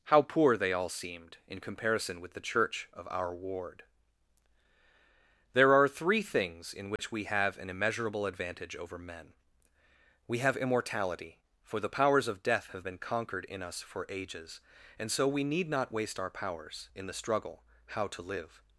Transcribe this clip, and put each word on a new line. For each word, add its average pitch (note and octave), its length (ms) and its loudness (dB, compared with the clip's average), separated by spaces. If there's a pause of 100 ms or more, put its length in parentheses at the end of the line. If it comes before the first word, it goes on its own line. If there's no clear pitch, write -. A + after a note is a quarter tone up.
How D3+ 160 8
poor C#3+ 360 6
they F#2+ 160 2
all F2+ 160 0
seemed E2+ 480 -10 (100)
in F#2+ 120 -10
comparison G#2 600 -2
with F2+ 120 -12
the G#2 80 -10
church - 520 0
of F2+ 160 -12
our F2+ 240 -2
ward! F#2 500 -8 (1700)
There C3+ 200 10
are C#3 140 10
three F#3 340 2
things E2+ 520 -2
in G2 160 -8
which G#2 220 -4
we G#2+ 140 -4
have G2+ 320 2
an F#2+ 120 -10
immeasurable G#2 560 -2
advantage F2+ 500 -6
over F2 220 -10
men. E2+ 360 -14 (920)
We A#2 120 -2
have C3 180 4
immortality, G#2 840 0 (200)
for - 180 -4
the G2+ 100 -2
powers C#3 380 4
of G2 160 -8
death A2+ 240 2
have F#2 180 -12
been F#2 140 -8
conquered A2 480 -4
in F#2+ 180 -8
us F2 180 -8
for - 280 -8
ages, F2+ 500 -10 (400)
and A2 120 -4
so C#3 160 2
we C#3+ 160 0
need D#3 260 -2
not C3+ 220 -2
waste A2 280 -4
our F#2 120 -4
powers E2 640 -8
in F#2+ 120 -10
the F2 60 -8
struggle G#2 500 -2 (260)
how G#2+ 180 -2
to - 160 -10
live. F2 400 -8 (160)